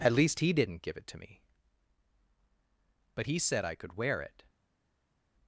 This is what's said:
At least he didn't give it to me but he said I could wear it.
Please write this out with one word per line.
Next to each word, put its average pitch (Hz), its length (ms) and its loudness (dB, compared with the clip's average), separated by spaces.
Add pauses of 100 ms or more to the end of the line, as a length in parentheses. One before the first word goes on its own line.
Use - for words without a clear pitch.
At 120 120 6
least 151 260 4
he 165 120 2
didn't 104 300 0
give - 160 -8
it - 100 -14
to - 100 -14
me - 260 -18 (1700)
but 110 140 -4
he 147 120 -2
said 110 280 0
I 82 80 -4
could 87 240 -12
wear 113 240 -2
it. - 220 -14 (1040)